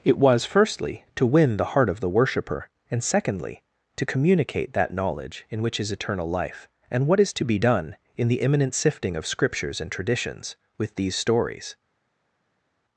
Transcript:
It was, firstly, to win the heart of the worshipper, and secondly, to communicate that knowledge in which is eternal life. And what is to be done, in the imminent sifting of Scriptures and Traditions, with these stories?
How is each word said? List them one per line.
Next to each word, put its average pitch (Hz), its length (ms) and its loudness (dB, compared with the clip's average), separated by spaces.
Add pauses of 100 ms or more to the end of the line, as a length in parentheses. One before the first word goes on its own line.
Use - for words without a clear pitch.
It - 140 4
was, 123 280 6
firstly, - 600 0 (100)
to 127 120 2
win 131 300 4
the 92 200 0
heart 127 120 4
of 92 100 -4
the 92 100 -2
worshipper, 90 600 0 (200)
and 120 140 -4
secondly, 92 580 -2 (360)
to 135 80 -2
communicate 139 680 0
that 98 200 0
knowledge 80 560 -6
in 110 120 -4
which 113 180 -2
is 107 120 -4
eternal 92 380 -4
life. 85 380 -4 (220)
And 131 180 0
what 185 120 4
is 196 140 2
to - 120 -4
be 110 140 0
done, 95 400 2 (200)
in 117 120 0
the 123 120 0
imminent 135 340 2
sifting 101 420 0
of 78 100 -6
Scriptures - 540 -2
and 87 100 -8
Traditions, 90 640 -6 (220)
with - 180 -6
these 95 200 -2
stories? 113 600 -2 (1200)